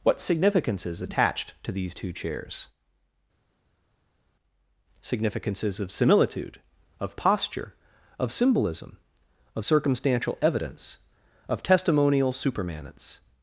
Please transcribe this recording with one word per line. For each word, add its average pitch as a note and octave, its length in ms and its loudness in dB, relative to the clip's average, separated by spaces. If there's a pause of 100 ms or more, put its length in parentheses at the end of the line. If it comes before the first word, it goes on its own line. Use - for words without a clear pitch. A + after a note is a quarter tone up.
What - 160 4
significances D#3 800 2
attached - 520 0 (100)
to - 80 -4
these F#2 220 -4
two F2+ 220 -6
chairs? - 540 -8 (2250)
Significances G#2+ 800 -2
of F#2+ 100 -4
similitude, - 720 2 (380)
of G2+ 160 -6
posture, - 600 -2 (440)
of B2+ 140 -2
symbolism, D3 640 0 (580)
of A2 100 -4
circumstantial C3+ 800 2
evidence, A#2 600 -2 (460)
of A#2 160 -4
testimonial C#3+ 720 4
supermanence. E2+ 880 -6 (240)